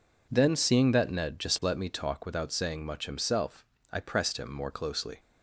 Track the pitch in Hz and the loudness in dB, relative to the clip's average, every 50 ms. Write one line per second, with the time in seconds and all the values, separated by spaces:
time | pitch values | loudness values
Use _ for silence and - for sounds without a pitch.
0 | _ _ _ _ _ _ 110 120 135 156 160 151 - - 123 123 131 131 117 120 | _ _ _ _ _ _ 4 6 6 6 4 2 2 4 6 6 6 6 6 4
1 | 110 - 87 87 82 73 65 - - 92 - - - 92 87 85 95 85 - - | 2 2 -2 -2 -2 -4 -6 -6 -2 -2 -2 0 2 0 0 0 -4 -6 -6 -4
2 | - 73 69 - - 87 - 85 80 76 - - 90 85 80 78 78 76 76 - | -4 -4 -4 -4 -6 -6 -4 -4 -4 -4 -2 -2 -2 -2 -4 -4 -6 -6 -6 -6
3 | - - 71 69 - - 120 110 78 69 - - _ _ _ _ _ _ - 98 | -8 -8 -6 -6 -2 -2 0 0 -2 -4 -6 -14 _ _ _ _ _ _ -10 -8
4 | - - - 107 87 - - - 62 - 69 71 69 69 - - 82 76 69 - | -8 -2 -2 0 0 0 -4 -6 -8 -8 -6 -6 -6 -6 -6 -4 -6 -4 -4 -4
5 | - 58 57 - _ _ _ _ | -8 -8 -12 -14 _ _ _ _